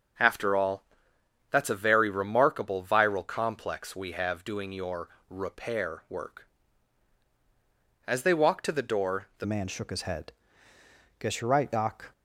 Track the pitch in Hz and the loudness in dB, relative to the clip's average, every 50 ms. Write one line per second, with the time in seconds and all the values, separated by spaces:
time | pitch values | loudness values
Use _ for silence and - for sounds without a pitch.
0 | _ _ _ - 120 120 - - - 101 98 98 98 95 98 - _ _ _ _ | _ _ _ 4 4 4 4 4 0 2 2 2 2 0 -2 -6 _ _ _ _
1 | _ _ _ _ _ _ _ _ _ _ - 143 - - 113 95 98 110 110 110 | _ _ _ _ _ _ _ _ _ _ 0 0 0 0 -4 0 4 6 6 6
2 | 110 104 95 98 98 104 110 120 135 147 - - 107 98 98 95 92 92 107 107 | 6 4 0 -2 -2 2 4 6 6 6 4 -2 -4 -4 -4 -4 0 2 4 4
3 | 107 107 101 92 87 - - 117 113 113 107 - - 90 82 - - - - 95 | 6 4 2 -2 -4 -4 -4 -2 -2 -2 -4 -4 -6 -6 -6 -6 -8 -12 -10 -8
4 | 95 90 82 85 92 90 87 85 92 113 104 101 98 95 95 92 92 90 90 85 | -8 -8 -4 -4 -2 -2 -4 -4 -6 -8 -6 -6 -6 -8 -8 -6 -6 -6 -6 -6
5 | 82 - - _ _ _ 92 92 95 85 _ - - 117 120 110 95 82 80 - | -8 -12 -16 _ _ _ -8 -6 -6 -6 _ -8 -8 -4 -2 -2 -2 -4 -6 -10
6 | _ _ 95 90 - - _ - - _ _ _ _ _ _ _ _ _ _ _ | _ _ -8 -8 -8 -10 _ -20 -20 _ _ _ _ _ _ _ _ _ _ _
7 | _ _ _ _ _ _ _ _ _ _ _ _ _ _ _ _ _ _ _ _ | _ _ _ _ _ _ _ _ _ _ _ _ _ _ _ _ _ _ _ _
8 | _ - 123 127 - 185 175 156 151 156 185 - - - 160 147 120 113 113 101 | _ -4 -4 0 2 2 4 6 4 4 4 2 -4 -4 -4 -4 -2 0 0 0
9 | 95 92 95 98 - _ _ _ 107 101 107 104 95 90 - - 117 - 92 - | 0 0 -2 -4 -6 _ _ _ -4 -4 -2 -2 -4 -6 -6 -8 -8 -8 -8 -6
10 | - 95 87 76 - - _ _ _ _ _ _ _ - - - - - - _ | -6 -6 -6 -6 -8 -14 _ _ _ _ _ _ _ -20 -20 -20 -20 -20 -20 _
11 | _ _ _ _ - 110 - - 117 117 135 147 135 - - 110 110 110 - - | _ _ _ _ -6 -6 -4 -2 0 2 2 2 2 0 -2 -2 -2 -2 -4 -8
12 | - - _ _ | -20 -20 _ _